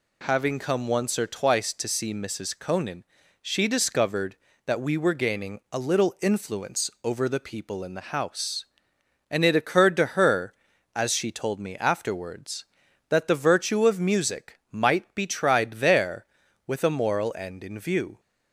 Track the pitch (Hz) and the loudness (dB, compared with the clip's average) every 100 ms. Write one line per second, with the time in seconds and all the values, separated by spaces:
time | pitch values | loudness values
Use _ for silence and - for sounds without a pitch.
0 | _ _ - 135 143 139 - 127 120 120 | _ _ 0 2 2 -2 -2 -2 0 0
1 | 123 - 113 - 135 117 - - 110 - | 0 -2 -2 0 2 4 0 -8 -6 -4
2 | 110 107 98 - 95 - - 175 120 87 | -4 -6 -6 -6 -8 -8 -2 -2 -2 -8
3 | _ _ _ _ - - 214 254 - 131 | _ _ _ _ -6 -2 0 0 0 2
4 | 107 101 95 - _ _ - 117 135 156 | 2 0 -4 -8 _ _ -6 -4 0 2
5 | 165 156 120 104 98 104 _ 131 131 185 | 0 2 -2 -2 -8 -12 _ -6 0 2
6 | 190 - 190 208 - 104 98 - - _ | 2 2 0 0 -2 -6 -6 -6 -6 _
7 | 117 120 127 135 - 113 - 98 92 92 | -4 -2 -2 -2 -6 -12 -8 -8 -8 -10
8 | - 147 107 - - - - _ _ _ | -8 -6 -6 -6 -6 -8 -10 _ _ _
9 | _ _ _ 151 165 156 - 185 190 175 | _ _ _ 2 4 4 4 6 6 4
10 | 147 185 175 110 92 _ _ _ _ 113 | 0 4 4 2 -2 _ _ _ _ -2
11 | 117 - 117 - 113 101 98 95 117 170 | -2 -2 -4 -4 -6 -4 -8 -2 -2 0
12 | - 92 87 87 - - - _ _ _ | -4 -6 -8 -12 -12 -14 -14 _ _ _
13 | _ 160 - 151 147 180 - 214 226 190 | _ 0 2 2 6 4 2 4 4 4
14 | 180 202 147 92 - _ _ 107 120 175 | 0 2 0 -6 -12 _ _ 0 2 2
15 | - - 196 - 147 123 113 110 143 165 | -2 -8 -6 0 2 4 2 0 4 4
16 | 92 104 _ _ _ _ - 135 165 147 | 2 -6 _ _ _ _ -8 -2 0 2
17 | 113 101 110 - 95 92 95 104 165 180 | 0 0 -2 -4 -10 -10 -12 -10 -2 -2
18 | 98 107 _ _ _ | -2 -10 _ _ _